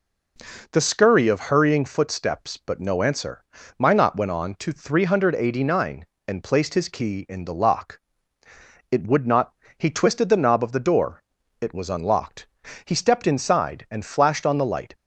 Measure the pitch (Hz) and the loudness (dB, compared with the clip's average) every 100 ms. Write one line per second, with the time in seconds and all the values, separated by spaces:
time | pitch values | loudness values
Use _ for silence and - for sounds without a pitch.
0 | _ _ _ _ - - - 160 - - | _ _ _ _ -20 -20 -2 -2 0 4
1 | 220 214 113 101 - 143 151 151 131 - | 6 6 4 0 2 2 4 2 0 -2
2 | 147 - 104 78 - - - 87 95 90 | -2 -2 -4 -6 -10 -14 -8 -6 -2 0
3 | 113 - 76 - _ - - _ 135 208 | 0 -2 -8 -12 _ -20 -20 _ 2 4
4 | 120 95 98 85 87 101 - 143 - 156 | 2 0 -4 -2 -6 -8 -10 -10 -2 0
5 | 190 196 190 - 120 120 135 180 92 67 | 2 2 0 0 -2 0 -2 0 -2 -8
6 | - _ - 95 - 139 151 185 175 - | -18 _ -8 -8 0 0 2 -2 -4 -6
7 | 113 98 90 95 87 85 110 80 - - | -6 -6 -8 -10 -8 0 0 0 -6 -20
8 | _ _ _ _ _ - - _ _ 123 | _ _ _ _ _ -20 -20 _ _ -4
9 | 92 143 120 120 - _ _ _ 131 - | 2 0 2 0 0 _ _ _ -4 0
10 | - - 208 208 127 117 120 131 151 156 | 0 0 0 4 4 2 0 -2 2 2
11 | 71 - _ _ _ _ 117 92 87 90 | 0 -6 _ _ _ _ -8 -6 -6 -4
12 | 87 87 67 - - _ - - - 165 | 0 0 -2 -18 -20 _ -20 -20 -6 -2
13 | - 240 175 135 - 175 78 76 - 113 | 2 2 0 -2 0 0 0 -8 -12 -10
14 | 101 - 143 147 151 143 131 78 - - | -6 2 2 2 -2 0 -2 -4 -8 -20